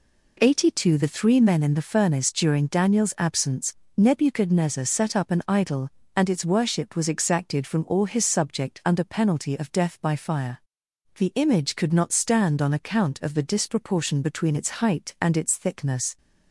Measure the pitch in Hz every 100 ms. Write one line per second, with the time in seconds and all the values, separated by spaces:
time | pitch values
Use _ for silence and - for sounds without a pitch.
0 | _ _ _ _ 247 285 339 - 185 151
1 | 151 - 214 254 220 165 147 151 - -
2 | 196 139 135 - 165 147 147 175 190 208
3 | 214 - 170 - 143 131 - - - -
4 | 220 285 294 - 185 175 156 135 127 -
5 | 220 208 170 175 - 202 185 139 135 -
6 | - - 190 180 170 202 240 - 147 170
7 | 160 151 - 170 - 143 135 160 156 180
8 | 202 233 - - 151 - 135 - 175 175
9 | 165 - 220 156 - 139 151 185 175 -
10 | 156 151 - 151 127 123 _ _ _ _
11 | _ - 180 - 302 196 139 - 160 170
12 | 170 - - 226 185 147 143 147 - 226
13 | 165 139 - 151 139 208 - 220 - 180
14 | - 143 143 - 165 147 - - 233 156
15 | - - 175 160 156 - 185 - 139 127
16 | - - _ _ _